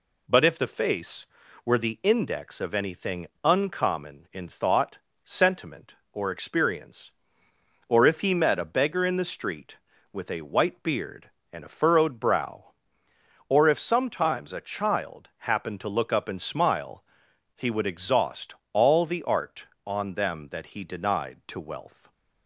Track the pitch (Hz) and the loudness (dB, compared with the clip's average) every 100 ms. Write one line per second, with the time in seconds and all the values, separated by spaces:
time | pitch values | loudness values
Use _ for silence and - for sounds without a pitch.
0 | _ _ - 123 160 - 127 - 214 95 | _ _ 2 4 4 2 -4 -2 -2 -2
1 | 82 - - _ - - - 120 113 113 | -4 -10 -12 _ -20 -12 0 0 0 0
2 | 190 233 165 76 73 - 90 101 101 87 | 2 2 0 -6 -8 -6 -4 -2 -4 -6
3 | 104 90 85 _ 151 185 196 - 113 80 | -6 -6 -8 _ 0 2 0 -2 0 0
4 | 73 71 82 95 87 - 107 107 - - | -8 -18 -14 -12 -12 -4 2 2 2 -8
5 | _ _ - - 185 185 85 69 - - | _ _ -8 2 2 2 -14 -18 -20 -20
6 | _ 104 98 92 - 165 143 82 - - | _ -4 -4 -4 -4 -2 0 -2 -12 -20
7 | - _ _ _ _ _ _ _ _ 117 | -20 _ _ _ _ _ _ _ _ 6
8 | 127 160 196 175 151 92 82 127 147 180 | 6 4 0 2 2 2 0 0 0 0
9 | 180 185 175 - 110 78 - - _ _ | -2 -2 -4 -4 -6 -6 -12 -20 _ _
10 | _ 98 - 85 76 101 175 - 170 127 | _ -10 -6 -6 -2 0 0 -2 -6 -4
11 | 78 - - _ _ 82 82 - 156 170 | -6 -14 -20 _ _ -16 -16 0 4 4
12 | 156 117 117 90 69 - - _ _ _ | 2 0 2 2 0 -12 -20 _ _ _
13 | _ _ _ _ _ 143 156 147 - 233 | _ _ _ _ _ 6 6 4 2 0
14 | 262 - 165 123 - 90 - - 214 151 | 0 -2 -2 -2 -6 -12 -10 -4 -2 -2
15 | 76 - - _ - 110 113 101 110 104 | -4 -14 -20 _ -2 -2 -2 -6 -4 -2
16 | 113 110 - 95 - - 170 85 67 50 | 0 0 -2 -6 -6 0 2 2 -4 -16
17 | _ _ _ _ _ _ 123 107 101 85 | _ _ _ _ _ _ -2 0 -2 -4
18 | - 127 76 - - - _ 101 123 160 | 2 2 2 -6 -16 -18 _ 2 4 4
19 | 160 175 - 98 71 - - _ - 101 | 0 -4 0 -2 -2 -16 -20 _ -6 -4
20 | 101 90 98 82 71 82 - 104 87 90 | -4 -2 -2 -4 -8 -10 -10 -12 -10 -4
21 | 98 92 69 65 - 95 76 69 50 - | 0 0 -4 -12 -12 -12 -10 -12 -12 -20
22 | - _ _ _ | -20 _ _ _